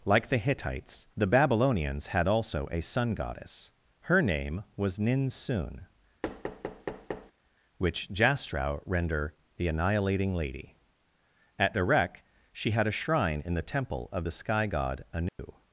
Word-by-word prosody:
Like -, -, +4 dB
the -, -, +4 dB
Hittites, 65 Hz, 0 st, -3 dB
the 105 Hz, 0 st, +2 dB
Babylonians 115 Hz, -, +4 dB
had 90 Hz, -1 st, +2 dB
also 105 Hz, -9 st, +1 dB
a 85 Hz, -, -2 dB
sun 120 Hz, +6 st, +2 dB
goddess: 65 Hz, -9 st, -7 dB, 0.4 s
her -, -, +6 dB
name 75 Hz, +8 st, 0 dB
was 100 Hz, -2 st, -1 dB
Nin 130 Hz, +5 st, +2 dB
sun, -, -, -1 dB, 1.9 s
which -, -, -1 dB
Jastrow 70 Hz, +1 st, +2 dB
render 80 Hz, -4 st, -1 dB, 0.2 s
"the 90 Hz, -, -1 dB
annihilating 95 Hz, +3 st, +1 dB
lady". 70 Hz, -6 st, -6 dB, 0.8 s
At -, -, +3 dB
Erech -, -, +3 dB, 0.3 s
she 115 Hz, -, -1 dB
had 110 Hz, 0 st, +3 dB
a -, -, 0 dB
shrine 90 Hz, -, +1 dB
in 85 Hz, -, -2 dB
the 80 Hz, -, -1 dB
temple 135 Hz, +2 st, -4 dB
of 90 Hz, -3 st, -3 dB
the 85 Hz, -, -3 dB
sky 110 Hz, +5 st, +1 dB
god 65 Hz, -7 st, -3 dB
Anu. 85 Hz, +3 st, -5 dB
90 Hz, 135 wpm, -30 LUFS, 75-110 Hz, 1.9 s, her